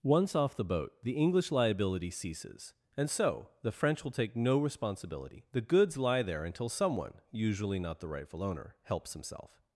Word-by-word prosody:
Once 165 Hz, +8 st, +5 dB
off 140 Hz, -2 st, +3 dB
the -, -, -2 dB
boat 85 Hz, +2 st, -3 dB
the 120 Hz, -, -1 dB
English 175 Hz, +6 st, +4 dB
liability 100 Hz, -, +2 dB
ceases, 85 Hz, -2 st, -9 dB, 0.2 s
and 140 Hz, +1 st, +2 dB
so, 145 Hz, -, +1 dB
the 115 Hz, -, -1 dB
French 150 Hz, +6 st, +1 dB
will 140 Hz, -, -4 dB
take 120 Hz, -5 st, -2 dB
no 125 Hz, +3 st, +4 dB
responsibility, 105 Hz, -, -4 dB
the 125 Hz, -, 0 dB
goods 175 Hz, -, +6 dB
lie 125 Hz, -1 st, +3 dB
there 80 Hz, -6 st, -4 dB
until 100 Hz, +8 st, -5 dB
someone, 190 Hz, -, -1 dB
usually 105 Hz, -3 st, -1 dB
not 85 Hz, -3 st, -5 dB
the 90 Hz, -, -9 dB
rightful 75 Hz, +3 st, -8 dB
owner, 95 Hz, -7 st, -5 dB
helps -, -, -4 dB
himself. -, -, -12 dB
115 Hz, 180 wpm, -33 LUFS, 95-145 Hz, 0.2 s, goods